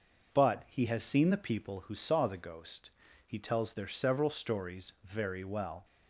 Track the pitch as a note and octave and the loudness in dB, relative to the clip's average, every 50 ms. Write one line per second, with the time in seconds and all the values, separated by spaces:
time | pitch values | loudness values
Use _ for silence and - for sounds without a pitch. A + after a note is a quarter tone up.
0 | _ _ _ _ _ _ _ C#3+ C#3 B2 G#2 F#2+ - - - - A#2+ G#2 A#2 A2 | _ _ _ _ _ _ _ 6 6 6 4 0 -8 -8 -2 -2 0 0 0 0
1 | - - - C#3 D#3 F3+ G3+ G3 - - A2+ G2+ - - G2+ F#2+ - - G#2 - | 0 4 6 6 6 6 4 0 0 -2 -2 -2 -2 -6 -8 -8 -6 -8 -8 -6
2 | - - D#3 D#3+ C3+ G#2 F#2+ E2+ - F2 E2 D#2+ E2 - - - - - _ _ | 0 2 4 4 4 2 0 -6 -10 -12 -12 -12 -12 -12 -12 -12 -14 -20 _ _
3 | - - - - _ _ - G#2 - - A#2+ A2+ A2+ G#2+ - G#2+ G2 F#2 - - | -20 -20 -20 -20 _ _ -10 -8 -2 0 0 0 0 -2 -4 -6 -6 -6 -4 0
4 | - C3 C3 C3+ D3+ D3 - - - - A2+ G2+ F#2 F2 F2+ F#2+ F#2 - - _ | 2 2 2 4 2 0 0 -4 -2 -2 -2 -2 -2 -6 -8 -10 -12 -12 -14 _
5 | - F#2 F#2 A2 G#2+ F#2+ F#2 F#2 F#2+ F#2+ G2+ G#2 G2 E2+ D#2+ F2+ - _ _ _ | -18 -8 -4 -2 -2 -2 -2 -4 -6 -4 -4 -4 -4 -4 -8 -10 -14 _ _ _
6 | _ | _